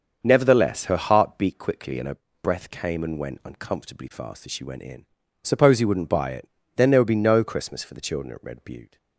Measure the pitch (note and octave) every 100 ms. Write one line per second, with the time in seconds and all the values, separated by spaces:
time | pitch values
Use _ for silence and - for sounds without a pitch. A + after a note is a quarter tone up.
0 | _ _ A#2 B2+ B2+ B2 D2+ - - F2+
1 | - G#2+ G2+ - G2 _ - - - B1+
2 | C2 C#2 _ _ - F2+ - - F2+ E2
3 | E2 D#2 C#2+ - - - - F#2 - C2
4 | C2 - A#1 - - - C2 C2 A1 B1
5 | _ _ _ _ - C#3 C#3+ A#2+ A2+ F#2
6 | E2 E2+ C2+ C2 - _ _ - B2+ C3
7 | A2+ G#2+ A2 A2+ A2 D2+ - - - -
8 | - D2+ C2 A1+ - B1 - A#1+ A1 _
9 | _